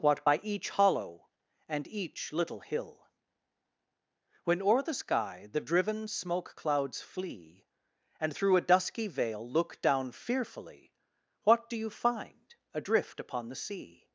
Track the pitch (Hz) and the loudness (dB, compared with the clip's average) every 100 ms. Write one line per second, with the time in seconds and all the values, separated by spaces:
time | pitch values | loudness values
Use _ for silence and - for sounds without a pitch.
0 | 147 143 - 147 208 208 - - 202 139 | 4 4 2 2 0 -6 -4 4 4 4
1 | 95 85 _ _ _ _ - 147 139 208 | -4 -12 _ _ _ _ -6 -6 -4 -6
2 | 170 - - 156 165 107 - 147 95 - | -8 -8 -6 -2 -2 -4 -4 -4 -4 -16
3 | _ _ _ _ _ _ _ _ _ _ | _ _ _ _ _ _ _ _ _ _
4 | _ _ _ _ - 175 196 247 277 269 | _ _ _ _ -2 0 4 2 2 -6
5 | - 127 104 92 104 151 123 175 185 214 | 0 0 0 -8 -6 -6 2 2 2 -4
6 | 220 - 180 175 175 - 156 147 139 - | -8 -8 -4 -4 -4 -6 0 0 0 -6
7 | - - 185 110 80 87 _ _ _ _ | -10 -8 -8 -10 -16 -20 _ _ _ _
8 | _ _ 156 143 196 185 139 185 - - | _ _ -4 0 4 4 6 4 4 -6
9 | 214 135 117 107 120 147 165 - 156 135 | -6 -2 -2 -2 0 0 0 0 2 2
10 | 131 - - 262 233 - 85 73 _ _ | -2 -8 -4 -2 -2 -8 -14 -16 _ _
11 | _ _ _ _ - 226 - 233 220 - | _ _ _ _ 4 4 2 -6 -6 0
12 | 240 233 127 _ _ - _ 156 156 214 | 0 0 -10 _ _ -20 _ -8 2 2
13 | - - - 123 117 127 - 196 90 85 | 0 -12 -6 -6 -6 -10 -10 -10 -12 -18
14 | _ | _